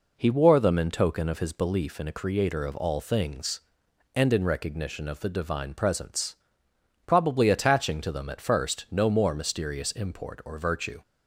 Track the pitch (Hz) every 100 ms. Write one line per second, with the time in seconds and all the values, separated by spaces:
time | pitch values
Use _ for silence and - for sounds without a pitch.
0 | _ _ 120 135 165 147 104 85 82 -
1 | 87 80 80 80 82 - 90 98 73 -
2 | 78 - 95 98 95 78 71 73 85 76
3 | - 117 76 71 - - _ _ _ _
4 | _ 123 135 113 90 76 82 73 71 -
5 | 76 73 - 90 80 76 69 69 104 87
6 | - - - - _ _ _ _ _ _
7 | - 175 160 131 110 92 139 139 - 78
8 | 87 69 69 65 - 104 67 - - 92
9 | 110 107 101 76 - - 76 71 69 -
10 | 98 - - - - 78 85 85 - -
11 | _ _